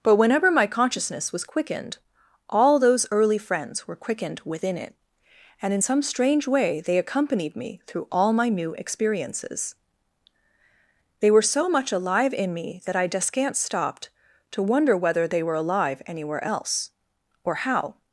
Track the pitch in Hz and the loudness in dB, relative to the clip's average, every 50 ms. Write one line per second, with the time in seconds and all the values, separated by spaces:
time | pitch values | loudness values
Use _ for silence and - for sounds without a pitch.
0 | _ 226 214 208 220 226 262 302 349 370 339 269 214 208 - 233 247 254 - - | _ 6 6 6 6 4 4 4 4 4 4 4 2 2 2 0 0 0 0 -4
1 | - - 165 - - - - 175 - - - 311 302 - 165 - - - - _ | -6 -6 -6 -8 -8 -6 -6 -8 -8 -4 -4 -4 -2 -2 -6 -8 -8 -12 -14 _
2 | _ _ _ _ _ _ _ _ _ - - 208 247 285 294 285 254 240 254 240 | _ _ _ _ _ _ _ _ _ 0 4 6 6 6 6 6 6 4 4 2
3 | - - 208 208 220 214 214 208 214 - 185 160 139 - - - - - 165 _ | 0 0 2 2 2 2 2 -2 -2 -4 -6 -6 -6 -8 -10 -12 -10 -10 -14 _
4 | - - 226 220 185 165 165 - _ - 160 160 - 190 180 156 113 - _ _ | -6 -8 -6 -6 -6 -8 -8 -10 _ -10 -8 -4 -4 -4 -4 -6 -8 -12 _ _
5 | _ _ _ _ _ _ _ _ - _ _ _ - 196 202 196 196 - 262 294 | _ _ _ _ _ _ _ _ -20 _ _ _ -4 -2 0 0 0 0 0 0
6 | 277 - - - 247 269 294 302 285 262 262 277 233 165 156 151 170 - 175 180 | 0 -2 -2 0 2 2 2 2 2 2 2 2 2 0 -2 -2 -2 0 0 0
7 | 170 - - 269 294 285 277 196 160 151 - - - - 190 - _ - - 175 | 0 0 -2 -2 0 0 0 -2 -2 -4 -6 -8 -10 -10 -12 -14 _ -8 -8 -8
8 | 165 _ - 180 196 220 226 226 240 240 214 175 165 160 - - - - - - | -8 _ 0 2 2 4 4 2 2 0 0 -2 -2 -4 -6 -8 -10 -10 -6 -4
9 | 220 214 214 185 135 120 - - - - - - - - - _ _ _ _ _ | -2 -2 -2 -2 -4 -6 -8 -10 -10 -10 -10 -8 -10 -10 -12 _ _ _ _ _
10 | _ _ _ _ _ _ _ _ _ _ _ _ _ _ _ _ _ _ _ _ | _ _ _ _ _ _ _ _ _ _ _ _ _ _ _ _ _ _ _ _
11 | _ _ _ _ - 208 208 214 214 - - 285 339 370 339 277 262 - 214 185 | _ _ _ _ 4 6 6 6 6 4 0 0 0 2 0 0 0 0 -4 -2
12 | 185 185 185 208 262 269 262 - 196 185 170 170 165 - - 185 - - 180 185 | -2 0 0 2 0 0 0 -2 -4 -4 -4 -6 -6 -8 -10 -8 -8 -4 -2 -2
13 | 180 175 190 190 185 - - 262 269 277 - - - - - 180 156 - - - | -2 -2 -2 -4 -4 -4 -2 -2 -4 -2 -4 -6 -6 -4 -2 -2 -2 -2 -4 -8
14 | - - _ _ _ _ _ _ _ _ - - 196 196 240 294 311 277 202 180 | -20 -20 _ _ _ _ _ _ _ _ -6 -4 0 0 2 2 4 2 2 2
15 | 180 170 165 170 165 160 180 170 160 165 160 156 160 165 185 202 170 139 135 135 | 2 0 2 0 0 0 0 -2 -2 0 -2 -2 -2 0 0 0 0 -2 -4 -6
16 | - - 170 160 151 151 151 143 - 214 214 156 - - - - - - _ _ | -10 -12 -10 -8 -6 -6 -6 -4 -4 -4 -4 -4 -4 -6 -6 -6 -6 -10 _ _
17 | _ _ _ _ _ _ _ _ _ 175 160 - - 262 254 180 147 - - _ | _ _ _ _ _ _ _ _ _ -6 -4 -4 -4 -2 -2 -2 -2 -4 -10 _
18 | _ _ | _ _